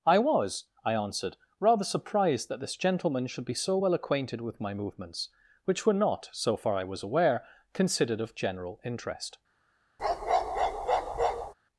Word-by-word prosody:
"I - - +9
was," - - +3 0.2
I 110 - +1
answered, 105 -3 -2 0.2
rather 220 +1 +6
surprised 180 - +1
that - - -6
this - - -5
gentleman 170 -9 +1
should 125 0 -7
be 125 - -3
so 190 +9 +1
well 190 -2 +4
acquainted 135 -7 -1
with 115 -2 -7
my 100 -2 -4
movements, 95 -4 -6 0.3
which 190 +2 0
were 220 - +7
not, 205 +1 +1
so - - +1
far - - 0
I 95 - -1
was 95 -1 -7
aware, - - +3 0.3
considered 140 - +2
of 115 0 -5
general 90 -1 -4
interest. 120 -3 -6
125 Hz, 150 wpm, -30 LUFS, -, 0.3 s, I